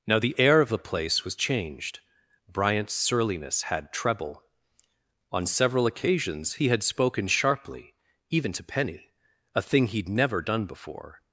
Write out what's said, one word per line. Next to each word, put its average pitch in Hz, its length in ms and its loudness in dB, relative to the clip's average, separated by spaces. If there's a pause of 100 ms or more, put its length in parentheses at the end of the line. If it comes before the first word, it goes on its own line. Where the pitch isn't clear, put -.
Now 110 120 4
the 120 180 0
air 143 240 6
of 135 80 0
the 110 80 0
place - 460 -2
was - 120 -6
changed. 82 640 -4 (520)
Bryant's 104 420 2
surliness 98 680 0
had 78 320 -4
treble. 98 500 -2 (880)
On 90 140 -2
several 127 400 2
occasions 110 720 -2
he 139 140 0
had 117 140 2
spoken 123 440 0
sharply, - 680 -2 (360)
even 139 240 -2
to - 100 -8
Penny - 460 -6 (460)
a - 60 2
thing 131 260 2
he'd 98 220 -4
never 110 320 0
done 98 240 -2
before. - 560 -14 (120)